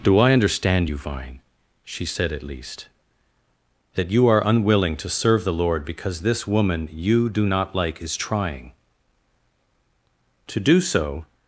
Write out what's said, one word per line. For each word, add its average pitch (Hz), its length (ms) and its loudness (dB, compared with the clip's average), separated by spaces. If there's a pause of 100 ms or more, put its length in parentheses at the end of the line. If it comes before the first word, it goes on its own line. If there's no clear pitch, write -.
"Do 98 140 6
I 127 160 6
understand 92 560 2
you, 73 100 -4
Vine," 67 440 -10 (420)
she - 220 -10
said 82 260 -4
at 71 120 -8
least," 65 440 -14 (1080)
that 87 160 -2
you 120 160 4
are 107 200 4
unwilling 104 500 4
to - 120 -10
serve 113 340 2
the 90 100 -2
Lord 82 320 -2
because 87 360 -8
this 110 260 -2
woman 98 440 0
you 110 380 0
do 104 160 0
not 95 300 -2
like 85 260 -2
is 82 140 -8
trying 76 580 -6 (1700)
to - 120 -4
do 156 220 4
so 78 440 -2 (220)